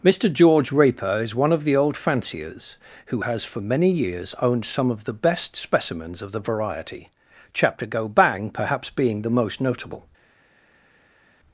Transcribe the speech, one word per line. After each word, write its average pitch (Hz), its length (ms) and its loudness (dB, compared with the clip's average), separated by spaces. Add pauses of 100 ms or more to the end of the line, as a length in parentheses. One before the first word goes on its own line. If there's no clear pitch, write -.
Mister 196 260 4
George 156 420 6
Raper 123 500 2
is 113 140 -6
one 143 180 2
of 151 100 -2
the 147 120 2
old 143 200 2
fanciers 95 800 -6 (320)
who 113 160 -4
has 117 220 -4
for - 160 -8
many 135 300 2
years 92 500 -2
owned 123 240 2
some 127 260 0
of 110 140 -4
the 123 80 -4
best - 460 -2
specimens 87 640 -4
of 98 100 -10
the 107 80 -4
variety, 104 720 -6 (420)
Chapter - 340 0
Go 110 220 -4
Bang 107 420 2
perhaps 123 400 -4
being 110 340 0
the 117 60 -2
most 117 300 0
notable. 113 480 -4 (1500)